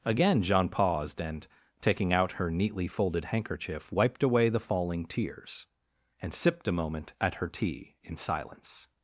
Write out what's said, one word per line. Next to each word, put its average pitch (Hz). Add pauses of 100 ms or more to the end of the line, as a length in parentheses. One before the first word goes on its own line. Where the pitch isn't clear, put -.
Again 135
Jean 92
paused, 87
and 78 (360)
taking 95
out 92
her -
neatly 92
folded 85
handkerchief 85
wiped 110
away 120
the 113
falling 87
tears, - (560)
and 82
sipped -
a 101
moment 80
at 90
her 87
tea 73
in 82
silence. - (140)